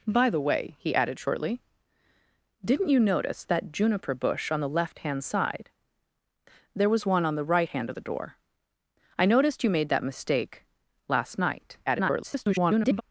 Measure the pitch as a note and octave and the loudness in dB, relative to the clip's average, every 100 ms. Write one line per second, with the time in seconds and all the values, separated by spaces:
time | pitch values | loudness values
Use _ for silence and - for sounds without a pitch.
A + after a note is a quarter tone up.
0 | - G#3+ B3+ E3 C#3+ B2+ - - D#3+ B2+ | 2 2 2 2 0 0 -2 -6 0 0
1 | B2 C3 - - E3+ A#3+ _ _ _ _ | 0 -2 -2 -2 -4 -6 _ _ _ _
2 | _ _ _ _ _ _ F#3+ D4 F4+ C4+ | _ _ _ _ _ _ -2 0 4 4
3 | G#3+ E3+ - - - E3+ D#3 D3 A3 G#3 | 4 2 -2 -6 -2 -2 -2 0 0 0
4 | - C3 A#2 A2 - D3+ C#3+ D#3 E3+ - | -2 -2 0 -2 -2 -2 -2 -2 -4 -6
5 | D3+ C#3+ - G3+ D3+ - - _ _ _ | -4 -4 -2 -2 -2 -6 -14 _ _ _
6 | _ _ _ _ _ - _ F3+ G3+ A3 | _ _ _ _ _ -20 _ 0 2 2
7 | G3 F#3 E3 D3+ D3 F3 E3+ C3 A#2 - | 2 2 2 0 0 0 2 -4 -6 -8
8 | - C#2 - - _ _ _ _ _ _ | -6 -6 -8 -16 _ _ _ _ _ _
9 | _ - F#3+ A#3+ D4 - A3 E3+ D3+ C#3 | _ 0 4 4 2 0 0 0 2 0
10 | C3+ - - C3+ A2 - _ _ _ _ | -2 -8 -2 -2 -2 -12 _ _ _ _
11 | - C3 B2 - F3+ - _ - - B2+ | -2 -2 -2 -4 -4 -4 _ -8 -2 0
12 | F#3+ - - C4+ - F#3 F3 A3 G#3+ G3 | 0 -2 -4 -4 -2 2 2 2 2 -2
13 | - | -4